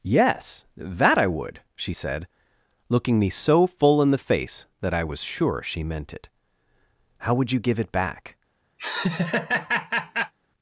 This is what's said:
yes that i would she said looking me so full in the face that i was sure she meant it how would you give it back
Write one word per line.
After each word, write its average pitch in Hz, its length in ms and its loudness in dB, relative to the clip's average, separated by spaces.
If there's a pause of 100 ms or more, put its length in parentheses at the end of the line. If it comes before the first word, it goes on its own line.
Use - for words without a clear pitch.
yes - 600 0 (100)
that 95 440 2
i 113 80 2
would 78 340 -6 (140)
she - 180 -6
said 78 380 -6 (600)
looking 120 300 2
me 101 100 4
so 170 380 4
full 147 340 4
in 143 100 4
the 139 60 2
face - 480 -2 (160)
that 92 120 -2
i 85 100 0
was 76 180 -6
sure 104 400 -2
she - 220 -6
meant 78 300 -6
it - 160 -18 (920)
how 120 160 -2
would 127 160 0
you 127 80 0
give 113 220 0
it 98 100 -6
back - 460 -6 (2250)